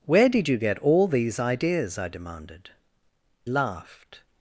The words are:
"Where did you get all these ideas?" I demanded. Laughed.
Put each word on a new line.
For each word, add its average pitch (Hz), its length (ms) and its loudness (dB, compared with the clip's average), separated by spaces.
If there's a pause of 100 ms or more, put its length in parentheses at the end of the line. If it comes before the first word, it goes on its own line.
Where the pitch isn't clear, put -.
"Where 208 240 6
did 220 200 0
you 127 80 2
get 104 220 -2
all 170 280 4
these 117 320 -2
ideas?" 127 600 -2
I 92 80 -6
demanded. 85 640 -14 (760)
Laughed. 117 760 -6 (200)